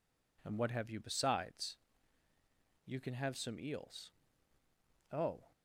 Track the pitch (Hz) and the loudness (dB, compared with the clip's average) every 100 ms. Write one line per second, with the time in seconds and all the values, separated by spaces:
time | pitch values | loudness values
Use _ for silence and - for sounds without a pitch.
0 | _ _ _ - - 107 117 117 113 110 | _ _ _ -10 -4 2 2 2 -2 -4
1 | - - 135 98 - - - - _ _ | -2 2 4 4 2 -6 -8 -8 _ _
2 | _ _ _ _ _ _ _ _ - 127 | _ _ _ _ _ _ _ _ -6 -4
3 | 131 123 139 127 - 101 127 127 - - | -2 0 0 0 -2 -2 -2 -4 -4 -12
4 | - _ _ _ _ _ _ _ _ _ | -14 _ _ _ _ _ _ _ _ _
5 | _ 143 156 82 - _ | _ 2 2 0 -12 _